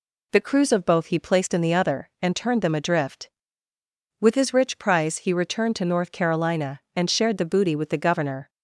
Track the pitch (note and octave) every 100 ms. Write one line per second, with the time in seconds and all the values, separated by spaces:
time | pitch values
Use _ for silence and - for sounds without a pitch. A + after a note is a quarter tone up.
0 | _ _ _ G3+ - C#4 C#4+ G#3+ F3 E3
1 | - E3+ - F#3 F#3 F3+ E3 E3+ F3+ C3+
2 | - _ F3+ F3 A#3 A#3+ F3+ D#3 D3 E3+
3 | C3+ - - _ _ _ _ _ _ _
4 | _ _ A3 C4+ C4+ B3+ C4 - G#3+ F3
5 | D#3 - - F3 F3 - A3+ A3 F3 F3
6 | F3+ - E3+ D#3+ E3 E3 C#3 C#3 _ -
7 | F3 - A3+ G#3+ E3 F#3+ F#3 D3+ D#3 D3+
8 | E3+ E3+ C#3+ C3+ - _